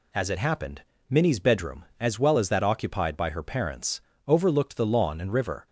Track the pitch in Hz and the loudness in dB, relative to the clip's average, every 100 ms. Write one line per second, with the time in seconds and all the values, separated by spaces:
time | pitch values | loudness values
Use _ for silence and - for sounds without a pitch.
0 | _ 101 95 90 139 160 69 71 - _ | _ -4 -2 -2 -2 -2 -6 -10 -18 _
1 | _ 135 175 113 123 107 80 69 - _ | _ 4 4 4 4 2 0 -10 -20 _
2 | 117 107 143 151 98 98 98 110 104 - | -4 2 2 2 2 2 2 0 -2 -2
3 | 82 76 82 80 - 131 87 65 - - | -2 -2 -4 -4 -6 -4 -4 -4 -8 -8
4 | _ _ - 165 185 143 139 - 110 117 | _ _ 0 2 4 0 -2 -2 0 2
5 | 85 78 92 117 113 69 _ | 0 -2 -4 -2 -4 -8 _